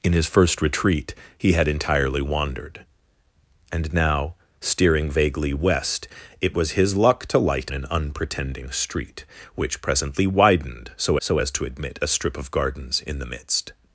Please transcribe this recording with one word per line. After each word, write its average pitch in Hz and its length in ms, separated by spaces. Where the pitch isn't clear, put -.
In 90 100
his 82 120
first - 360
retreat 78 520
he 98 160
had 85 140
entirely 71 560
wandered; 73 640
and 78 220
now, 78 400
steering 78 520
vaguely 73 420
west, 73 540
it 92 140
was 82 160
his 98 240
luck 113 320
to - 120
light 71 340
an 69 160
unpretending 69 840
street, - 540
which - 260
presently 73 460
widened 90 680
so - 220
so - 220
as 71 120
to - 140
admit 65 360
a 73 60
strip - 320
of 67 140
gardens 69 480
in - 180
the 64 80
midst. - 460